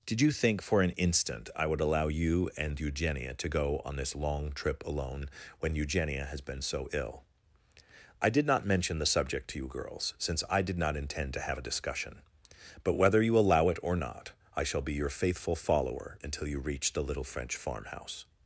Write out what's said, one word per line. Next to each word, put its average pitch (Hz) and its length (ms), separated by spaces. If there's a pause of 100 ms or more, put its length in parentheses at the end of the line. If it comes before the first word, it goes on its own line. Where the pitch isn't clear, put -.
Did 113 120
you 147 120
think 110 320
for 104 180
an 90 100
instant 82 640
I 78 120
would 78 120
allow 78 280
you 82 500
and 73 220
Eugenia 71 560
to - 140
go 73 360
on 71 120
this 67 200
long 73 360
trip - 340
alone, 69 420 (300)
when 80 160
Eugenia 73 520
has 67 140
been 67 220
so 67 300
ill? 69 320 (960)
I 110 80
did 147 160
not 135 180
mention 90 360
the 73 60
subject 67 440
to 71 80
you 65 80
girls, - 500
since - 320
I 98 140
did 90 160
not 78 180
intend 69 360
to 67 80
have 69 180
a 62 120
discussion. - 520 (640)
But 85 140
whether 98 240
you 113 160
allow 90 320
it 82 120
or 90 140
not 67 360 (220)
I 71 100
shall 71 180
be 73 120
your 71 140
faithful - 480
follower 69 680
until 73 240
you 71 140
reach 73 320
the 78 100
little 67 220
French - 320
farmhouse." - 680 (200)